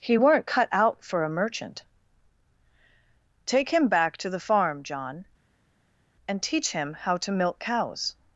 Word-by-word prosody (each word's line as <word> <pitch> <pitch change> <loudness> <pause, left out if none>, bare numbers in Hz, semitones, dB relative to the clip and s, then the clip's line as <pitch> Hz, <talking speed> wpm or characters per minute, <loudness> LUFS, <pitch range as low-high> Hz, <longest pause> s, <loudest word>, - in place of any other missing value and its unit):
He 235 -1 +4
weren't 290 +6 +5
cut 250 -5 +2
out 215 +3 +2
for 175 -3 -2
a 155 - -2
merchant. 195 +8 -4 1.6
Take 265 +3 +2
him 330 -4 +4
back 165 -6 +2
to 195 - -6
the 185 0 -5
farm, 175 -6 +1
John, 140 +5 -9 1.0
and 195 -1 -4
teach 315 +4 0
him 150 -3 -4
how 180 +3 -2
to 190 +3 -5
milk 180 -3 -1
cows!" 235 0 -3
190 Hz, 150 wpm, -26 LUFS, 165-235 Hz, 1.6 s, weren't